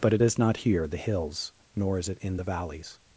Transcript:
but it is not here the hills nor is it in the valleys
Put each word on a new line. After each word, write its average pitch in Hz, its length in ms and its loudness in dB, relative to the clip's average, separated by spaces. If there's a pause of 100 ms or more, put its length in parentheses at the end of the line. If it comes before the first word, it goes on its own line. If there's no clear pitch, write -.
but 110 120 6
it 110 100 4
is 117 180 4
not 113 180 4
here 87 300 2
the 76 100 -6
hills 82 540 -4 (240)
nor 98 240 0
is 87 80 -4
it 95 140 -6
in 92 160 -4
the 90 80 -4
valleys 85 560 -6 (160)